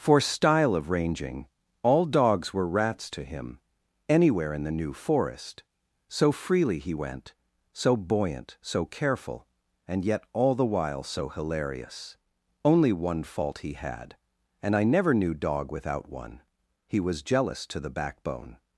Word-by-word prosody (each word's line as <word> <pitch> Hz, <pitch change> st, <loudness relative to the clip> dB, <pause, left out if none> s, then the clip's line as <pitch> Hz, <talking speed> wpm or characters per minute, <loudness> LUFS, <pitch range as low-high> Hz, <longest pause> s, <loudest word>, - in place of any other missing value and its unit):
For 150 Hz, -2 st, +7 dB
style 155 Hz, +1 st, +4 dB
of 80 Hz, -2 st, -2 dB
ranging, 80 Hz, -7 st, -3 dB, 0.4 s
all 170 Hz, +2 st, +6 dB
dogs 105 Hz, -, +3 dB
were 95 Hz, -2 st, 0 dB
rats 110 Hz, +5 st, 0 dB
to -, -, -8 dB
him, -, -, -11 dB, 0.5 s
anywhere 150 Hz, -, +5 dB
in 75 Hz, -1 st, -5 dB
the 80 Hz, +1 st, -3 dB
New 80 Hz, -4 st, -4 dB
Forest; -, -, -2 dB, 0.5 s
so 150 Hz, -1 st, +4 dB
freely 180 Hz, +3 st, +1 dB
he 85 Hz, -3 st, -5 dB
went, 70 Hz, -4 st, -8 dB, 0.4 s
so 125 Hz, -1 st, +3 dB
buoyant, 95 Hz, -, -3 dB
so -, -, -2 dB
careful, -, -, -3 dB, 0.4 s
and 90 Hz, +1 st, -2 dB
yet 105 Hz, 0 st, 0 dB
all 130 Hz, +4 st, +3 dB
the 125 Hz, -2 st, +1 dB
while 75 Hz, -9 st, -2 dB
so -, -, -5 dB
hilarious. 75 Hz, -6 st, -7 dB, 0.5 s
Only 150 Hz, -4 st, +6 dB
one 85 Hz, -3 st, -3 dB
fault 70 Hz, 0 st, -5 dB
he 75 Hz, -, -8 dB
had, 70 Hz, -, -10 dB, 0.5 s
and 105 Hz, +1 st, +2 dB
I 105 Hz, -, +3 dB
never 155 Hz, -, +5 dB
knew 90 Hz, -7 st, +2 dB
dog 70 Hz, -2 st, -3 dB
without -, -, -6 dB
one; -, -, -13 dB, 0.4 s
he 105 Hz, -, 0 dB
was 85 Hz, -4 st, -4 dB
jealous 130 Hz, 0 st, 0 dB
to -, -, -7 dB
the -, -, -8 dB
backbone. -, -, -7 dB
90 Hz, 155 wpm, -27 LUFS, 75-125 Hz, 0.5 s, For